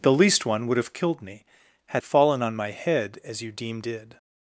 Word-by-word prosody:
The 135 - +6
least 185 +6 +6
one 110 +1 -1
would 125 +1 +1
have 120 - -2
killed 170 -5 -2
me, 100 +1 -16 0.4
had - - -2
fallen 145 -3 +4
on 110 -1 -2
my 105 -1 -4
head 110 - -2
as 115 0 -8
you 115 -1 -10
deemed 115 +1 -8
did. 115 0 -9
115 Hz, 220 wpm, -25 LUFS, 110-135 Hz, 0.4 s, The